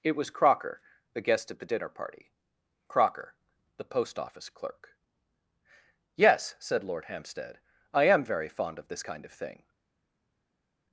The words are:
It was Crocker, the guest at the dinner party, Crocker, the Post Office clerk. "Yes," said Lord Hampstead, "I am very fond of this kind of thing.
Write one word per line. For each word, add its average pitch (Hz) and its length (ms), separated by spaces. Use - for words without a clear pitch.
It 156 120
was 147 160
Crocker, - 500
the 120 80
guest 110 300
at - 80
the - 60
dinner 95 260
party, - 420
Crocker, - 460
the - 60
Post - 360
Office - 280
clerk. - 480
"Yes," - 440
said 110 240
Lord 87 220
Hampstead, 67 520
"I 143 120
am 160 200
very 85 240
fond 85 300
of 82 120
this 87 120
kind 78 260
of - 60
thing. - 340